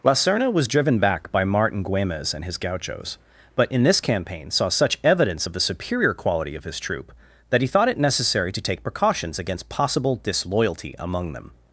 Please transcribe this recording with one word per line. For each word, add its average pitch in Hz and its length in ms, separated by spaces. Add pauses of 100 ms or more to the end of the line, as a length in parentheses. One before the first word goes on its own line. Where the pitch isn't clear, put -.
La 131 100
Serna 220 380
was 160 160
driven 135 300
back 98 340
by 95 120
Martin 101 400
Güemes 90 500
and 80 100
his 90 140
gauchos, - 640 (360)
but 123 160
in 123 120
this 175 180
campaign 90 480
saw - 180
such - 360
evidence 151 440
of 87 60
the 90 80
superior 160 540
quality 80 420
of 73 80
his 82 160
troop 69 320 (380)
that 123 120
he 131 60
thought 208 220
it - 80
necessary 113 560
to 104 80
take - 200
precautions - 580
against 90 280
possible 135 560
disloyalty 92 760
among 90 340
them. 50 180 (220)